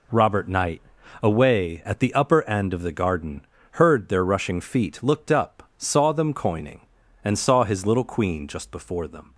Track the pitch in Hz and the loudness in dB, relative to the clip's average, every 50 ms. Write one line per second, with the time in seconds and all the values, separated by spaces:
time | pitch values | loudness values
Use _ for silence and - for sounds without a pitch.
0 | _ _ 113 113 110 110 98 98 - - 92 92 90 85 80 - - - - _ | _ _ 2 2 2 4 2 -2 -4 -2 -2 -2 -2 -2 -4 -8 -14 -20 -20 _
1 | - - - - - 110 104 113 131 131 120 101 90 85 82 82 - - 98 - | -20 -20 -10 0 0 2 4 4 4 4 4 2 0 -4 -6 -10 -6 -8 -2 -2
2 | 131 120 - 135 143 - 165 156 - - 107 104 98 95 90 85 87 87 76 - | -2 0 2 0 2 4 2 2 2 0 -2 0 0 -2 -4 -4 -4 -6 -4 -2
3 | 87 92 92 85 80 78 71 73 - _ _ _ _ _ - - 165 170 151 117 | 0 0 0 -2 -4 -8 -10 -12 -16 _ _ _ _ _ 2 4 4 4 4 2
4 | 92 - 98 92 92 90 98 95 - - 90 87 - - - 131 107 85 - - | 0 -2 0 0 2 2 0 0 0 -4 -4 -4 -6 -2 -2 -2 -2 -2 -4 -4
5 | - 131 156 151 - - 156 139 - - _ - - _ _ _ - - - 147 | -2 -2 -2 -2 0 0 0 0 0 -4 _ -20 -20 _ _ _ -8 0 2 2
6 | 143 156 156 156 160 151 139 - - 101 82 80 76 - - - _ _ _ _ | 2 2 0 0 -2 -2 -4 -2 -4 -4 -4 -4 -8 -12 -16 -20 _ _ _ _
7 | _ _ _ _ _ 104 104 - - - 131 127 120 98 104 95 92 104 113 127 | _ _ _ _ _ -2 -2 0 2 2 4 4 2 0 -2 -2 0 0 0 0
8 | 123 - - - 107 92 82 76 73 71 - - - - - 85 - - 90 87 | -2 -2 -2 -2 -2 0 -2 -6 -8 -10 -12 -12 -12 -12 -14 -16 -10 -8 -8 -6
9 | 82 73 78 78 76 76 65 | -6 -8 -12 -18 -20 -20 _